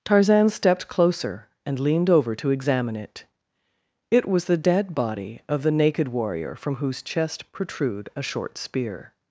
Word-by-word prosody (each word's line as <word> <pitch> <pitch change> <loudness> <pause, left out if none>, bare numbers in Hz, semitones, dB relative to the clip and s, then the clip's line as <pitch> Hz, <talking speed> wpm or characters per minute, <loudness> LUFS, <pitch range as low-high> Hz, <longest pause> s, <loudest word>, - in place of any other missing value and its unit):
Tarzan 210 +1 +6
stepped 185 -4 +2
closer 140 - 0 0.2
and 135 -2 -4
leaned 160 +6 +2
over 145 -11 +4
to 135 +5 -2
examine 130 -4 0
it 105 - -12 0.9
it 240 +1 +5
was 180 -3 +1
the 175 -1 +3
dead 180 +2 +1
body 110 -4 -4
of 150 -2 -1
the 155 +2 +2
naked 155 -1 +2
warrior 105 -10 -4
from 140 -2 -5
whose 135 -2 -4
chest 160 -1 -4
protrude 125 - -5
a 140 - -6
short - - -5
spear. 115 -9 -6
145 Hz, 160 wpm, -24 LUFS, 120-175 Hz, 0.9 s, Tarzan